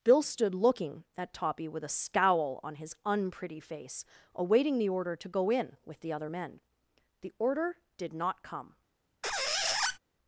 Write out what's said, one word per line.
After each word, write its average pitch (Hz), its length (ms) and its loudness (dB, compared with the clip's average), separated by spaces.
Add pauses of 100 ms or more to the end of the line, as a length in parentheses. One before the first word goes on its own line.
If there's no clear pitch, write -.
Bill 277 200 8
stood 202 320 0
looking 185 480 0 (120)
at 180 180 -8
Toppy 160 340 -4
with 156 160 -8
a 147 60 -10
scowl 175 720 2
on 151 120 -8
his 156 200 -12 (100)
unpretty 185 540 -2
face, - 440 -12 (300)
awaiting 247 460 4
the 208 100 4
order 180 260 -2
to 185 140 -14
go 190 220 2
in 233 340 0
with 156 140 -14
the 160 120 -6
other 151 180 -4
men. 160 320 -8 (640)
The - 160 -12
order 294 400 0 (200)
did 160 160 -6
not 165 280 -4
come. 123 340 -12 (1500)